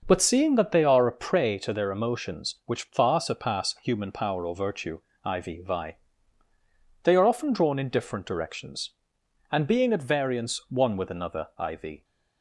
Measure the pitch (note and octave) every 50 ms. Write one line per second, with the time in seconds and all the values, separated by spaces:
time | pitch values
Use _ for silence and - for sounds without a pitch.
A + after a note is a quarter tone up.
0 | - - F#3+ F3+ - - A#3+ C4 D4+ D#4+ C#4 A3+ G3 - - E3 D#3 C#3+ C3+ B2+
1 | B2 A#2+ - - - - - F3+ C#3 A2 G2+ F#2+ - - G#2+ G#2 G#2 G2 F#2+ G2+
2 | A2+ A#2+ A#2+ - - - E2+ D#2 - - - _ _ - A#2+ - - _ _ -
3 | B2 B2 D3+ E3 - - A#2 - - B2 G#2 F#2+ - - - _ _ C3 A#2+ G#2
4 | G2+ F#2+ - - A2 G2+ F#2+ F2+ F2 E2+ F2 F2+ G2 G2+ G2+ - - E2 D#2+ D#2
5 | _ _ _ _ _ G2+ F#2 F2+ E2+ F2+ E2+ E2+ F2 F2 F2+ E2+ D#2+ D#2 - _
6 | _ _ _ _ _ _ _ _ _ _ _ _ _ _ _ _ _ _ _ _
7 | _ E3+ F3+ F#3 F#3+ A3+ B3 - - D4 A#3+ - E3+ D3+ C#3 C3+ C3+ C3 - A#2+
8 | - - - G#2 F#2+ - F#2+ E2+ D#2+ - - - - C#2 C#2 - - - _ _
9 | _ _ _ _ _ _ _ _ _ _ - D#3+ D3+ D3 A3 B3 B3+ B3 F#3+ E3
10 | C3+ B2 D3+ C#3+ C3+ C3 B2+ A#2+ A#2 A2+ - - _ _ C3 B2+ C3 A#2+ G#2 F#2+
11 | F#2 - F2+ F2 F2 E2+ - D#2+ E2 - _ - E2+ D#2+ E2 D#2+ - D#2 D#2 D2+
12 | _ _ _ _ _ _ _ _